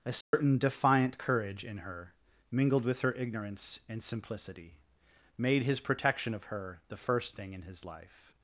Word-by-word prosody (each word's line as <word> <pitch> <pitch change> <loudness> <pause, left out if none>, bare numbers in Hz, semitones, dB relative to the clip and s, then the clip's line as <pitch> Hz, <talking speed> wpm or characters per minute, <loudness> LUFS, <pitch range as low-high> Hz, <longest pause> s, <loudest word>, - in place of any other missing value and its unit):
A 125 - -4
certain 140 +1 +4
defiant 135 -1 +4
courage 100 -6 -1
in 105 -4 -9
her, 90 -2 -12 0.4
mingled 135 0 +3
with 130 0 0
her 130 -1 +3
ignorance 110 -5 -6
and 110 0 -8
simplicity, 95 -7 -7 0.6
made 130 +2 +4
his 135 0 +1
protection 135 -4 +1
of 105 - -12
her 95 -5 -9
the 105 - -11
first 120 +1 0
thing 95 -2 -11
in 95 -2 -12
his 90 0 -10
life. 85 -2 -16
115 Hz, 165 wpm, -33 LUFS, 95-130 Hz, 0.6 s, certain